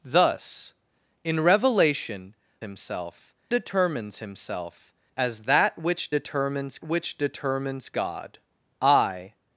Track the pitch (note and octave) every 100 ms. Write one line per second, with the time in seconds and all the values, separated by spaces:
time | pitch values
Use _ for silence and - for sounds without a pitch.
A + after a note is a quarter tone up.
0 | C3+ D#3 D#3+ - - - - _ _ _
1 | _ _ E3 D#3+ D#3+ G3 B3+ G#3+ D#3+ C#3+
2 | - G2 F#2 _ _ _ G#2 G2 - F#2+
3 | F2 - _ _ _ A#3+ - G3 F3+ C#3
4 | G#2 - G#2 G2 - F#2+ F2 _ _ _
5 | _ - B2+ A2 A2 D3 G3+ - E3 F3
6 | - D3 - D3 C#3 C#3 C#3 - D#3 E3+
7 | - - C#3+ - C#3 C3+ C3+ C3+ - A2+
8 | F#2 E2 - - _ _ _ _ C3+ C#3+
9 | G#2+ F#2 F#2+ _ _